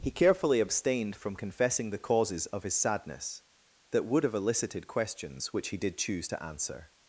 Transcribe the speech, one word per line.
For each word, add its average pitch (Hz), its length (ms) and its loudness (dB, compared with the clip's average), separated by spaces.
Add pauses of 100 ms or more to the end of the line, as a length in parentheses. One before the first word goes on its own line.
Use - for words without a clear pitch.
He - 80 -2
carefully 170 500 6
abstained 107 560 2
from 98 200 -6
confessing 113 560 0
the 101 80 -4
causes 107 480 2
of 101 160 -6
his 95 100 -2
sadness; - 720 -2 (480)
that 117 120 2
would 131 200 2
have 123 100 0
elicited 104 540 -2
questions 80 680 -6
which 101 160 -2
he 101 80 -4
did 92 220 -2
choose 87 280 -2
to - 140 -6
answer. 80 500 -8 (160)